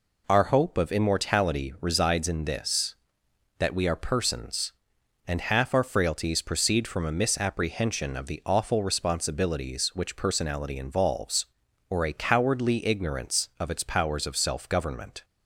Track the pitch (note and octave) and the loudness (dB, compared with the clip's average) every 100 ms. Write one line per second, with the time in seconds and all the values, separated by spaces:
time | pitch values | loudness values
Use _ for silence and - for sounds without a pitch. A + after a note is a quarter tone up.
0 | _ _ - G2+ F#2+ C3+ E3+ - E2 G#2 | _ _ 4 4 6 4 2 0 0 2
1 | G#2+ G2 - G#2+ F#2 C#2+ C2+ - F2 E2 | 2 2 2 2 4 0 -4 -4 -2 2
2 | E2 E2+ E2 E2 D#2 C#2+ - - - - | 2 2 0 -2 -2 -4 -2 -2 -2 -8
3 | _ _ _ _ _ _ E2+ F2+ F2+ E2 | _ _ _ _ _ _ -2 2 0 0
4 | - B2+ - A#2+ A2+ - - _ _ _ | 0 0 0 -4 -8 -6 -6 _ _ _
5 | _ _ - F2 - A2 B2+ C3 B2 G#2 | _ _ -4 -4 2 2 4 2 2 2
6 | F2 D#2 E2 D#2+ - E2 - A2 A2+ F#2+ | 2 0 -2 -2 -2 0 2 2 0 -4
7 | D#2+ D#2+ A2+ - G2+ - E2 - A2+ - | -2 0 0 0 -2 -2 -4 0 -2 0
8 | C#2 C2+ C2 D2+ - G2 - A2+ G2 - | -4 -6 -8 -8 0 0 2 0 2 0
9 | F2 E2+ - D2+ F#2 D2+ C2 B1+ - - | 0 0 -2 0 0 0 -4 -4 -4 -2
10 | F2 - - - D#2+ C#2+ C#2+ C2+ C2+ F#2 | -6 -2 -2 0 -2 -4 -6 -6 -4 0
11 | F2+ A1+ - - - _ _ _ _ F2+ | 2 0 -2 -4 -4 _ _ _ _ -2
12 | D#2+ - - A#2+ B2+ B2+ A#2+ A#2 - G#2+ | -2 -2 2 4 4 2 2 2 0 0
13 | E2+ C2+ A#1+ - - _ E2+ D#2+ - F#2+ | -2 -4 -2 -2 -4 _ -4 -4 -2 0
14 | D#2+ D2+ D2 C#2 - C2 - F2+ D#2+ A#1+ | 0 -2 -4 -2 -2 -4 -2 -2 0 -8
15 | A1 - _ _ | -12 -16 _ _